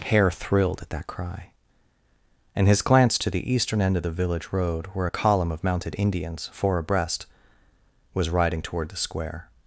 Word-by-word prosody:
Hare 105 -5 +5
thrilled 95 +1 0
at - - -14
that - - -8
cry 90 +1 -9 1.0
and 100 - +4
his 100 -1 +6
glance 130 -3 +6
to - - 0
the - - -3
eastern 115 -4 +2
end 95 -1 +2
of 85 - -1
the 85 - -2
village 85 0 -3
road 85 -2 -1
where 95 -2 -2
a 90 - 0
column 95 -6 +2
of 80 +3 -8
mounted 90 -1 -2
Indians, 85 -6 -2
four 95 -3 0
abreast, 85 0 -1 0.9
was 90 -3 0
riding 85 -2 +1
toward 80 -2 -5
the - - -15
square. 85 +1 -5
90 Hz, 180 wpm, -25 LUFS, 85-100 Hz, 1.0 s, his